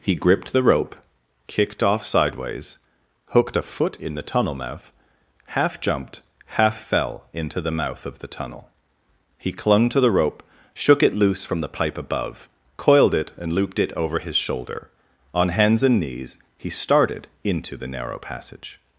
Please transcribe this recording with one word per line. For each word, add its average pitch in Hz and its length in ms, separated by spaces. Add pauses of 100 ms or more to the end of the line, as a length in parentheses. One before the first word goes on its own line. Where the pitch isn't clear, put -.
He 92 120
gripped 90 360
the 131 120
rope, 78 320 (500)
kicked - 380
off 107 200
sideways, 65 760 (500)
hooked - 260
a 90 60
foot - 360
in 80 180
the 73 80
tunnel 95 320
mouth, 65 360 (560)
half 156 320
jumped, 69 420 (260)
half 107 280
fell 64 580
into 82 260
the 80 120
mouth 73 340
of 69 140
the 69 80
tunnel. - 420 (680)
He 92 140
clung 107 380
to 139 100
the 123 120
rope, 80 300 (320)
shook 143 300
it 120 120
loose 101 280
from 87 160
the 78 80
pipe 80 300
above, 64 520 (280)
coiled 139 360
it 78 240
and 82 140
looped 92 260
it 98 160
over 80 260
his 82 180
shoulder. 62 500 (460)
On 90 160
hands 107 340
and 123 160
knees 65 380 (180)
he - 140
started - 580 (160)
into 87 320
the 64 120
narrow 60 320
passage. - 600 (200)